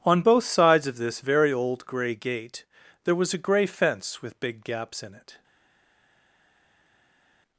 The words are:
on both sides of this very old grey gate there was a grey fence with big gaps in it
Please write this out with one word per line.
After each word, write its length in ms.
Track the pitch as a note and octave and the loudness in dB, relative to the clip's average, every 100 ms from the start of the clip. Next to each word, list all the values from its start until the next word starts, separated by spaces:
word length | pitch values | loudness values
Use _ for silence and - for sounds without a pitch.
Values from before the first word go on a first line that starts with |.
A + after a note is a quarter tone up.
on 200 | F3+ F3 | 4 4
both 220 | F3+ A#3+ | 6 4
sides 420 | - - E3 D#3+ C#3 | 2 4 6 6 2
of 100 | A#2+ | -6
this 220 | A#2 A2+ | -6 -6
very 340 | C3 D3 D3+ | -2 2 2
old 320 | B2+ B2 B2+ | 0 -4 -6
grey 300 | - B2+ B2 | -8 -6 -6
gate 500 | A2 B2+ A#2+ A#2 - _ _ - _ | -6 -6 -8 -10 -18 _ _ -20 _
there 80 | - | -2
was 220 | F3 F3+ | -2 -2
a 80 | F3+ | -4
grey 240 | - G3+ G3 | 0 0 0
fence 520 | - E3 G#2 - - | 0 -2 -2 -12 -12
with 200 | A#2+ - | -14 -8
big 240 | B2 A2+ | -10 -8
gaps 400 | A2 A2+ A2+ - | -10 -8 -8 -14
in 100 | G#2+ | -16
it 240 | G2+ - - _ _ _ _ _ _ _ _ _ _ _ _ _ _ _ _ _ _ _ _ _ | -20 -20 -20 _ _ _ _ _ _ _ _ _ _ _ _ _ _ _ _ _ _ _ _ _